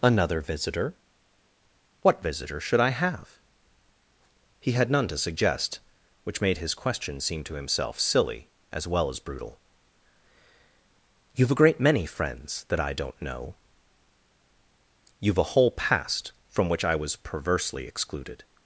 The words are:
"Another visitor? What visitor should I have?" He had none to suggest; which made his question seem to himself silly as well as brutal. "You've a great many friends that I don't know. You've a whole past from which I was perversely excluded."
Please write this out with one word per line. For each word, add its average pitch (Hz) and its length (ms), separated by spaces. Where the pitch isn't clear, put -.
"Another 90 380
visitor? 85 540
What - 220
visitor 73 360
should - 200
I 123 100
have?" 135 480
He - 120
had 120 180
none 139 200
to 78 80
suggest; 80 640
which - 180
made 95 160
his 80 160
question - 480
seem 80 220
to 80 100
himself 69 460
silly 62 480
as - 160
well 85 220
as 65 100
brutal. - 400
"You've 127 160
a 139 100
great 160 180
many 127 280
friends 69 600
that 85 100
I 71 140
don't 69 280
know. 64 340
You've 101 180
a 85 160
whole 127 180
past - 600
from 95 180
which 85 160
I 82 120
was 76 200
perversely 73 720
excluded." - 560